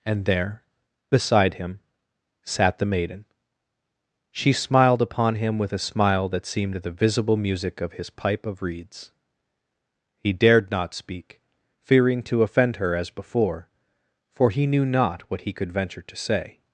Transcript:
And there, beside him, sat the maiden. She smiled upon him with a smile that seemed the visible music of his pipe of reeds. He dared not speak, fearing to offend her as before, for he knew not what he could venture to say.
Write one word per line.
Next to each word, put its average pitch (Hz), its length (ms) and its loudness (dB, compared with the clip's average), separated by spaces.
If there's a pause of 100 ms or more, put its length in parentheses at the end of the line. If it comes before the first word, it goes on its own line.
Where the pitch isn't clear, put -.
And 104 200 -2
there, 98 380 0 (460)
beside 104 460 4
him, 90 240 -10 (640)
sat - 360 0
the 101 80 -2
maiden. 92 400 -4 (1040)
She - 200 0
smiled 127 500 4
upon 113 340 0
him 110 220 -2
with 101 160 -4
a 98 40 -4
smile 98 520 0
that 92 160 -6
seemed 98 300 -4
the 90 160 -6
visible 110 440 0
music 98 460 -4
of 87 120 -8
his - 160 -12
pipe - 360 -4
of 98 160 -8
reeds. 87 500 -10 (1080)
He 101 120 -2
dared 113 380 4
not 90 240 -4
speak, - 480 -14 (400)
fearing 127 420 4
to 117 180 0
offend 120 340 2
her 90 200 -2
as 87 140 -4
before, 90 580 -4 (600)
for 123 200 2
he 143 160 0
knew 139 200 2
not 123 440 0
what 95 120 -6
he 101 100 -6
could 90 200 -6
venture 95 300 -4
to - 140 -20
say. - 440 -6 (140)